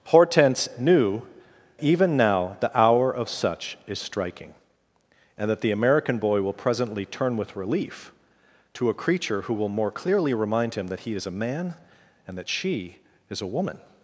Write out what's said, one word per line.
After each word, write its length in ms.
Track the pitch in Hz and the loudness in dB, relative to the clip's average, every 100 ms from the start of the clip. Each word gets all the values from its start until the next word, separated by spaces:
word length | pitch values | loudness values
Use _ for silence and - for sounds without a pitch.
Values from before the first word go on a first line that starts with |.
Hortense 600 | - 160 170 165 139 127 - - | 6 6 8 6 4 2 -6 -2
knew 440 | 135 180 104 107 - - _ _ _ _ | 4 4 4 -2 -10 -20 _ _ _ _
even 340 | 151 170 185 | 0 2 4
now 420 | 139 110 98 90 104 | 4 4 4 -2 -4
the 180 | 120 123 | 0 4
hour 340 | 113 120 131 | 6 6 2
of 180 | 123 117 | -2 -6
such 480 | - 101 82 - - - | -2 -2 -2 -12 -14 -12
is 120 | 98 | -10
striking, 540 | - 104 90 - 73 - _ _ _ _ _ _ _ - | -8 -6 -6 -8 -20 -20 _ _ _ _ _ _ _ -6
and 120 | 107 | -2
that 120 | 107 | 0
the 100 | 113 | 0
American 460 | 104 120 151 151 120 | 2 4 4 2 -2
boy 240 | 107 104 | 2 2
will 120 | 98 | 0
presently 520 | 98 127 117 120 104 | -2 -2 -2 -2 -4
turn 320 | 95 - 131 113 | -8 -4 -4 -2
with 180 | 95 | -6
relief 560 | 101 95 170 - - - _ _ _ _ _ _ | -8 -4 -4 -4 -12 -20 _ _ _ _ _ _
to 140 | - 120 | -4 -2
a 40 | |
creature 500 | 104 - 180 - 101 | -2 -2 -2 -2 -6
who 100 | 95 | -4
will 160 | 107 104 | -4 -2
more 220 | 104 104 | -2 -4
clearly 420 | - 175 202 151 | -4 -2 0 0
remind 420 | 117 104 110 117 | 0 0 0 -2
him 120 | 110 92 | -4 -6
that 140 | 92 | -8
he 120 | 117 | -6
is 120 | 101 | -6
a 60 | 92 | -6
man 420 | 92 117 143 180 165 _ _ _ _ - | -6 -6 -6 -8 -10 _ _ _ _ -14
and 100 | 92 | -12
that 120 | 90 | -8
she 500 | - 185 143 90 - _ _ _ | -6 -4 -6 -8 -16 _ _ _
is 120 | 95 | -10
a 60 | 95 | -6
woman. 320 | 127 185 - - _ | -4 -6 -8 -20 _